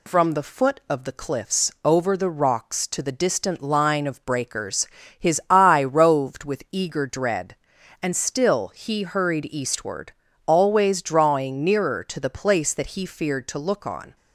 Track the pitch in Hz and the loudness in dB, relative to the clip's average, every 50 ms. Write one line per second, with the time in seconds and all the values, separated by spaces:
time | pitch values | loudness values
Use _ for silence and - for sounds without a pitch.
0 | _ - - 175 165 165 151 147 143 - - - 254 269 277 - _ - 147 131 | _ 2 2 2 4 4 0 -2 -6 -8 -2 0 0 0 0 -2 _ -6 -6 -6
1 | 131 135 - - - - 151 117 101 - - - - - - _ - 147 160 175 | -6 -10 -10 -10 -6 -4 -4 -4 -4 -4 -2 -2 -2 -2 -4 _ 2 2 2 4
2 | 170 190 196 175 190 185 160 147 143 135 120 113 - _ - - - - - - | 2 0 -2 0 -2 -4 -2 0 0 0 0 0 -4 _ -6 -6 -6 -6 -6 -6
3 | 139 143 127 - 180 185 - - - 196 175 - 139 139 151 147 151 151 151 147 | -6 -6 -4 -2 -2 0 0 -2 -2 -4 -6 -4 -4 0 2 2 2 2 2 0
4 | 143 143 131 - _ - 127 123 120 _ - 110 107 95 - - - - - - | -2 -4 -6 -8 _ -2 -2 -2 -2 _ -6 -8 -6 -4 -4 -4 -4 -6 -8 -20
5 | - - _ _ - 175 156 156 - _ 180 190 190 185 165 147 139 131 131 156 | -20 -20 _ _ 0 0 0 0 0 _ 6 6 8 8 6 6 2 2 4 6
6 | 165 165 156 147 139 131 - - - 143 135 - - _ - 190 190 170 - 151 | 6 6 6 4 2 -4 -8 -12 -8 -8 -8 -8 -8 _ -6 -6 -6 -4 -4 -6
7 | 139 127 - 135 131 120 110 92 90 - - _ _ _ _ _ _ - - _ | -6 -4 -6 -4 -4 -2 -2 -4 -6 -10 -18 _ _ _ _ _ _ -20 -14 _
8 | - 180 175 - - - _ 254 254 214 151 117 95 - _ - - - 220 208 | -6 -4 -2 -2 -4 -4 _ 2 2 2 2 0 -2 -8 _ -14 -8 -6 -6 -4
9 | 196 170 - 196 185 175 165 156 143 - - 147 131 - - - - 98 90 71 | -6 -4 -2 -2 -2 0 -2 -4 -6 -8 -8 -8 -6 -6 -6 -6 -8 -10 -10 -10
10 | - - _ _ _ _ _ _ _ - 160 175 196 202 208 214 202 196 196 185 | -14 -16 _ _ _ _ _ _ _ 2 4 4 4 4 4 2 2 2 0 -2
11 | - - 156 160 156 151 143 135 135 135 135 135 147 180 208 214 196 147 117 87 | -4 0 2 4 4 4 2 0 -2 -4 -6 -2 0 0 0 0 0 -2 -4 -6
12 | - - - 151 139 135 - - - 202 202 170 147 - - - 135 - - 196 | -8 -10 -10 -6 -6 -6 -8 -2 0 2 2 2 0 -2 -4 -4 -6 -6 -6 -8
13 | 185 - - - 170 147 139 131 123 - - 147 147 180 202 202 - 110 90 69 | -8 -8 -8 -6 -4 -4 -4 -4 -6 -8 -10 -6 -4 -4 -4 -4 -6 -10 -10 -10
14 | - - _ _ _ _ | -12 -16 _ _ _ _